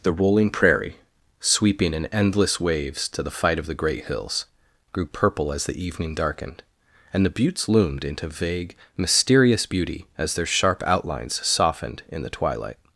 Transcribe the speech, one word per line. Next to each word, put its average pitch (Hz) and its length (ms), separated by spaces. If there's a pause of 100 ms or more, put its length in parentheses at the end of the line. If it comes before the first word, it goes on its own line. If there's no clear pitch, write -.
The 95 80
rolling 98 380
prairie, - 460 (440)
sweeping 98 540
in 80 140
endless 98 520
waves 78 500
to - 120
the 76 80
fight 82 300
of 82 80
the 80 80
great 78 300
hills, 52 400 (480)
grew 92 120
purple 76 480
as 73 120
the - 140
evening 85 360
darkened, - 480 (500)
and 95 100
the 92 60
buttes 127 400
loomed 82 340
into 73 240
vague, 87 480 (220)
mysterious 123 680
beauty 82 420 (100)
as 80 180
their 85 100
sharp - 400
outlines 71 580
softened - 640
in 80 120
the 60 80
twilight. 57 480 (180)